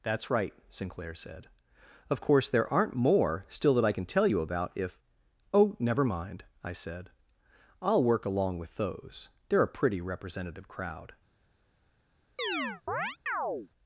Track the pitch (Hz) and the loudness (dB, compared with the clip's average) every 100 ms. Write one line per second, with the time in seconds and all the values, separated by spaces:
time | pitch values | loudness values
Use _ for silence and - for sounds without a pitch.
0 | 113 107 - 120 92 - _ - 95 - | -2 -4 0 0 0 -6 _ -8 -8 -8
1 | 82 82 - 80 - _ _ _ - - | -10 -10 -12 -14 -18 _ _ _ -20 -20
2 | _ 143 - 143 - 117 - 147 214 123 | _ -4 4 4 6 0 2 2 0 2
3 | 127 185 87 87 - - 151 123 110 101 | 4 4 4 0 -8 0 4 4 2 0
4 | 92 190 208 98 80 87 90 - 92 _ | -2 2 2 2 0 -2 -4 -4 -6 _
5 | _ _ _ _ _ 202 208 - 120 117 | _ _ _ _ _ 4 4 4 0 2
6 | 135 87 92 - - _ 90 90 - 87 | 0 0 -6 -12 -16 _ -10 -8 -10 -10
7 | 90 _ _ _ _ _ _ _ 185 214 | -14 _ _ _ _ _ _ _ 2 4
8 | 120 113 104 98 95 87 82 - 98 92 | 4 2 2 0 0 -2 -8 -4 -4 -4
9 | - - - _ _ 196 135 - 135 95 | -14 -18 -20 _ _ 2 2 2 0 0
10 | 90 90 92 98 90 90 - - 90 80 | -6 -8 -8 -8 -8 -10 -14 -8 -8 -8
11 | - - _ _ _ _ _ _ _ _ | -16 -20 _ _ _ _ _ _ _ _
12 | _ _ _ - 453 330 240 185 - 539 | _ _ _ -6 -4 -2 -4 -6 -6 -4
13 | 855 - - 807 - - 208 _ | -4 -8 -8 -4 -4 -6 -10 _